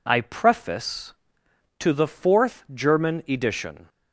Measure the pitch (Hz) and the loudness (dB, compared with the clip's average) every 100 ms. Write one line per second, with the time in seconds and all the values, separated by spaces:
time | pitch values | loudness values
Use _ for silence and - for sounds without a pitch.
0 | - 120 117 - 233 233 - 90 - - | 0 -2 -2 2 2 2 -6 -8 -8 -12
1 | - _ _ _ _ _ _ _ 180 143 | -16 _ _ _ _ _ _ _ -2 0
2 | 151 - 180 202 247 - - 127 139 156 | -2 0 2 2 2 -4 -20 -2 2 2
3 | 160 165 - 131 120 - 85 76 85 _ | 0 -4 -6 -2 -2 -4 -10 -14 -20 _
4 | _ | _